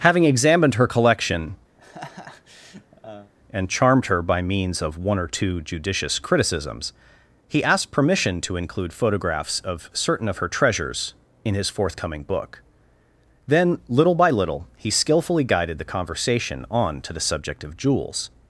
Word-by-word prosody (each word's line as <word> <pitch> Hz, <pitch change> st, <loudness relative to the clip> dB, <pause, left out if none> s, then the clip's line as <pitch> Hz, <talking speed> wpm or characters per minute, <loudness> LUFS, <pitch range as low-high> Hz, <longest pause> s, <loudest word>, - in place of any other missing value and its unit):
Having 175 Hz, 0 st, +6 dB
examined 155 Hz, +1 st, +6 dB
her 125 Hz, +2 st, +4 dB
collection, 115 Hz, -8 st, +2 dB, 2.0 s
and 95 Hz, -1 st, -3 dB
charmed 130 Hz, +5 st, +4 dB
her 90 Hz, -3 st, +1 dB
by 85 Hz, +1 st, 0 dB
means 90 Hz, -1 st, -2 dB
of 80 Hz, -1 st, -5 dB
one 100 Hz, +4 st, -1 dB
or 90 Hz, -2 st, -3 dB
two 90 Hz, +1 st, -3 dB
judicious 85 Hz, +4 st, -2 dB
criticisms, -, -, -1 dB, 0.6 s
he 150 Hz, -, +1 dB
asked 190 Hz, -, +2 dB
permission 145 Hz, -, +2 dB
to 95 Hz, -1 st, -4 dB
include 85 Hz, 0 st, -6 dB
photographs -, -, -1 dB
of -, -, -9 dB
certain -, -, -1 dB
of -, -, -4 dB
her -, -, -2 dB
treasures -, -, 0 dB, 0.3 s
in 110 Hz, -, -1 dB
his 100 Hz, -2 st, -1 dB
forthcoming 75 Hz, -2 st, -5 dB
book, 70 Hz, -, -6 dB, 0.8 s
then 170 Hz, +4 st, +4 dB
little 155 Hz, +9 st, +5 dB
by 180 Hz, +1 st, +6 dB
little 95 Hz, -5 st, -1 dB
he 110 Hz, -, -5 dB
skillfully 155 Hz, -, +3 dB
guided 85 Hz, -, 0 dB
the 80 Hz, -, -8 dB
conversation 90 Hz, -, -3 dB
on 105 Hz, -, -1 dB
to -, -, -10 dB
the -, -, -10 dB
subject -, -, -3 dB
of 75 Hz, +2 st, -14 dB
jewels. 135 Hz, +6 st, -2 dB
100 Hz, 145 wpm, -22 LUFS, 85-140 Hz, 2.0 s, Having